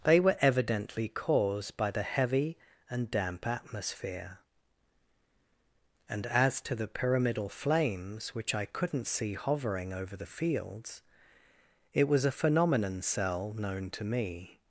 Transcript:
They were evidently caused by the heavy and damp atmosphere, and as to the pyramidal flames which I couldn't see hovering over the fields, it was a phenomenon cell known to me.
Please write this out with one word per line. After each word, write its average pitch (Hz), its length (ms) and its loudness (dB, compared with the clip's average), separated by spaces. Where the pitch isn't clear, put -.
They 160 160 8
were 185 220 4
evidently 117 680 2
caused 104 680 0
by 104 140 2
the 104 120 -2
heavy 135 540 0
and 123 220 -4
damp 90 340 -2
atmosphere, 95 920 -6
and 107 160 -4
as 127 360 2
to - 140 -4
the 110 120 -4
pyramidal 123 600 0
flames 107 880 -2
which 113 180 -2
I 104 120 -2
couldn't 139 420 -4
see 107 260 -2
hovering 98 600 -2
over 92 240 -6
the 95 80 -8
fields, 110 760 -4
it 143 140 4
was 139 180 4
a 139 60 2
phenomenon 139 680 2
cell 95 560 -2
known 98 340 -4
to - 120 -8
me. 101 560 -4